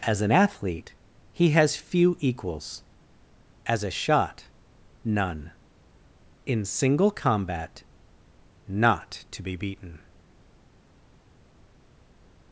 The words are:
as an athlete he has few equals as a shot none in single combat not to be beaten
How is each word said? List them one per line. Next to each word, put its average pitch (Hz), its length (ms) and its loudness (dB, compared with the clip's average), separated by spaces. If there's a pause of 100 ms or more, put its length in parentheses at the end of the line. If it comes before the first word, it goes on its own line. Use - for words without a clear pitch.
as 104 200 -2
an 104 100 2
athlete 110 640 0 (360)
he 170 200 2
has 156 240 4
few 175 440 2
equals 98 640 -4 (840)
as 113 180 0
a 98 80 -4
shot 123 540 0 (580)
none 92 480 -2 (960)
in 113 200 -2
single 147 460 2
combat 95 720 -2 (840)
not 104 640 0
to - 120 -12
be 92 120 -6
beaten 90 460 -10 (2500)